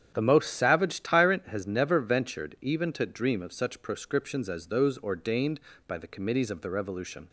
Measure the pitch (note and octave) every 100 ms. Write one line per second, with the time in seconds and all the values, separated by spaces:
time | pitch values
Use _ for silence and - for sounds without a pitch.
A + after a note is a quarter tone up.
0 | _ - A2+ D3+ - - B2+ D#3+ F#3 -
1 | - E3+ F3 F#3+ - G#2+ F#2 G#2+ C#3+ E3+
2 | A2 B2 A#2 - D2+ - B2+ D#3 E3+ -
3 | G#2+ - B2 A2 F2+ - B2 - - G#2
4 | - C#3+ - C#3 G2 F2 D#2+ A2+ C#3 B2
5 | G#2 F2+ A2+ A#2 C#3+ D#3 - - - F2
6 | - - G2 B2+ A2+ F2+ F#2+ F#2+ G2 F#2
7 | F2 D2+ E2